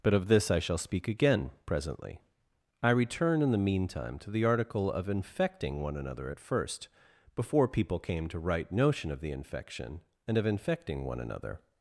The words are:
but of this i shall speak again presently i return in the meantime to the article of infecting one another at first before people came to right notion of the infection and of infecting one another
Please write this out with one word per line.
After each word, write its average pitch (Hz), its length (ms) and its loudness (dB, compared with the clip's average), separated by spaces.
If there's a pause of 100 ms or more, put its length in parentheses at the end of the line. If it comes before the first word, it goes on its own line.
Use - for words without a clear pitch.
but 104 100 6
of 98 140 4
this 107 220 6
i 85 100 4
shall 82 180 -2
speak - 300 -4
again 107 440 2 (140)
presently 73 560 -4 (600)
i 120 100 4
return 151 500 2
in 139 100 4
the 110 60 4
meantime 95 640 0
to - 120 -12
the 110 140 0
article 113 460 2
of 92 180 -4
infecting 98 720 -2
one 73 160 -4
another 67 340 -6
at 73 100 -8
first - 500 -4 (460)
before 135 340 2
people 90 300 0
came 80 300 -4
to 85 100 -6
right 85 320 -2
notion 123 400 2
of 69 100 -4
the 78 100 -4
infection 67 720 -10 (260)
and 113 100 0
of 107 80 2
infecting 101 600 -2
one 62 160 -4
another 52 400 -8 (200)